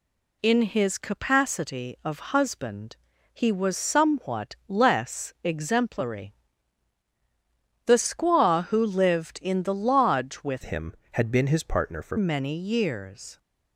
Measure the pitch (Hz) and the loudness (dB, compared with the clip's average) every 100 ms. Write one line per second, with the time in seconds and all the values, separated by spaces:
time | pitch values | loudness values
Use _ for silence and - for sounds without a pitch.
0 | _ _ _ _ 220 233 220 220 196 - | _ _ _ _ 2 2 2 2 0 -2
1 | - 202 - 269 277 - 151 127 123 - | -8 -8 2 2 2 -4 -6 -8 -10 -8
2 | 160 147 - 277 277 - 120 101 110 - | -8 -8 0 0 0 -4 -8 -8 -12 -16
3 | _ _ _ - 233 185 190 180 - 294 | _ _ _ -2 0 2 -2 -2 0 4
4 | 311 294 - 113 104 - _ 196 247 127 | 4 2 -2 -6 -6 -14 _ 2 4 2
5 | - - - _ 180 160 151 233 240 - | -2 -10 -14 _ -6 -4 -2 0 0 -4
6 | 123 104 98 _ _ _ _ _ _ _ | -6 -6 -12 _ _ _ _ _ _ _
7 | _ _ _ _ _ _ _ _ - 233 | _ _ _ _ _ _ _ _ 4 4
8 | - - 339 339 202 165 175 220 226 185 | 4 -2 2 6 6 4 2 0 0 2
9 | 185 170 160 - 185 190 180 196 220 277 | 2 2 -2 -10 -2 -2 -2 -2 2 4
10 | 226 135 131 - 143 131 - 80 80 - | 4 2 -2 -8 -6 -6 -4 -6 -6 -12
11 | _ - 113 123 135 160 - 92 80 80 | _ -2 0 0 2 0 0 -2 -2 -6
12 | - - 185 147 135 160 190 233 190 110 | -6 -2 -2 -2 -4 -6 -4 -2 -2 -4
13 | 95 104 - - _ _ _ | -10 -16 -18 -20 _ _ _